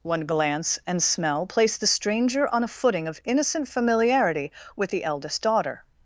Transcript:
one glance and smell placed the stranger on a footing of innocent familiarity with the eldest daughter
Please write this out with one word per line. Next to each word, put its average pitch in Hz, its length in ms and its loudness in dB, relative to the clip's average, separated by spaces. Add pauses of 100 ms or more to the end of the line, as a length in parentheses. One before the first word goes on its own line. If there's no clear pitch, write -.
one 165 220 0
glance 156 600 0
and 180 140 0
smell 160 440 0
placed 220 340 2
the 214 80 -2
stranger 240 600 0
on 233 160 0
a 233 40 -2
footing 190 400 0
of 160 160 -10
innocent 285 440 0
familiarity 226 840 2 (240)
with 196 140 -2
the 185 140 -2
eldest 147 380 -4
daughter 185 420 0 (220)